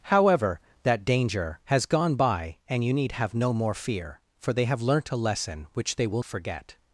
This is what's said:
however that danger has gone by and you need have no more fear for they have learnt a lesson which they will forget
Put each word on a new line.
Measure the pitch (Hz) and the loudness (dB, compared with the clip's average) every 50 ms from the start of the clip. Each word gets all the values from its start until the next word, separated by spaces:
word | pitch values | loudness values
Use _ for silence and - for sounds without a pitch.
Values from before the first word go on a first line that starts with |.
| _ | _
however | - 202 202 196 202 180 147 110 98 85 - _ _ _ _ _ | 4 4 6 6 6 4 4 2 -2 -2 -4 _ _ _ _ _
that | 127 120 107 98 | 0 0 0 2
danger | - 127 131 123 113 101 101 85 80 82 - _ | 2 2 2 2 0 0 -2 -4 -4 -6 -12 _
has | - 139 135 - | 0 0 0 2
gone | _ - 156 170 170 147 | _ 0 2 2 0 2
by | 120 135 127 104 85 82 80 80 _ _ | 2 2 2 2 0 -4 -8 -12 _ _
and | - 131 120 120 | -4 -2 0 0
you | 123 131 | 0 0
need | 143 139 123 - | 0 0 -2 -2
have | - 117 101 - | -4 -4 -2 0
no | 117 123 127 117 | 0 0 0 0
more | 113 113 110 101 | 0 0 -2 -2
fear | - - - 113 92 82 76 - _ _ _ _ _ | -4 -4 -4 -4 -4 -6 -10 -14 _ _ _ _ _
for | - - 117 | -4 -2 0
they | 123 120 | 0 2
have | 117 139 117 | 0 0 0
learnt | 113 127 143 156 - - | 2 2 2 2 0 -2
a | 139 | -4
lesson | 120 113 110 104 - - - 80 78 78 - _ | -2 0 -2 -2 -2 -4 -8 -8 -10 -12 -8 _
which | 123 113 - - | -6 -4 -4 -2
they | - 123 | -2 -2
will | 107 95 120 117 | -2 -2 -4 -4
forget | - - 98 82 98 85 71 - - - _ _ _ | -4 -8 -8 -8 -8 -10 -10 -12 -16 -20 _ _ _